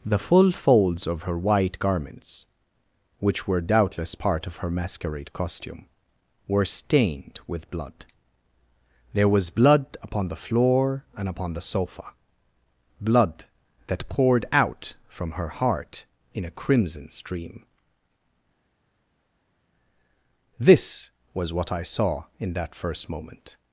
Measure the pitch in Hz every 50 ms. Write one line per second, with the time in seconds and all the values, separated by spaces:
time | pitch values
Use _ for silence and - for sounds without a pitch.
0 | _ 107 104 101 - - 175 185 190 190 175 - - 139 127 110 98 92 87 90
1 | - 85 85 82 82 92 87 85 87 101 104 101 95 90 - - - 98 95 85
2 | 71 67 - - - - - - - _ _ _ _ _ _ _ _ _ _ _
3 | _ _ _ _ 101 101 95 - - - 92 90 85 90 107 113 104 92 - -
4 | 82 - - _ - 101 87 80 - 92 85 - - 87 85 87 87 87 - -
5 | - 80 76 73 71 - _ - 90 85 - - - - - 80 - _ _ _
6 | _ _ _ _ _ _ _ _ _ - 98 101 98 - - - - _ 160 139
7 | 120 90 73 67 - - _ - - - 85 85 - _ - 82 73 67 _ _
8 | - _ _ _ _ _ _ _ _ _ _ _ _ _ _ _ _ _ _ _
9 | _ _ - 104 104 101 101 101 92 85 - 113 120 143 147 147 139 _ - -
10 | - - - 107 95 87 82 - - - 113 117 123 127 127 131 135 135 135 135
11 | _ _ _ 110 98 95 87 - 92 87 82 82 - - - 101 92 - - -
12 | - - _ _ _ _ _ _ _ _ _ _ _ _ _ _ _ _ _ _
13 | 104 110 117 123 107 85 80 - - _ _ _ _ _ _ _ _ - 95 -
14 | - - - - 131 127 127 120 - - - 143 123 76 - _ - - - _
15 | _ _ - - 90 82 78 - 87 78 - - 127 123 95 71 - _ - -
16 | - _ _ _ _ _ _ 117 90 85 - - - - 139 123 101 80 80 76
17 | 71 - - - - - 92 85 85 82 - - _ _ _ _ _ _ _ _
18 | _ _ _ _ _ _ _ _ _ _ _ _ _ _ _ _ _ _ _ _
19 | _ _ _ _ _ _ _ _ _ _ _ _ _ _ _ _ _ _ _ _
20 | _ _ _ _ _ _ _ _ _ _ _ - 117 160 185 - - - - -
21 | - - _ _ _ _ _ 92 87 80 82 87 85 - 92 85 85 - - -
22 | 110 92 76 69 - _ _ _ 110 95 82 90 82 - - - - 87 78 -
23 | - - - 78 76 73 - _ _ - - _ _ _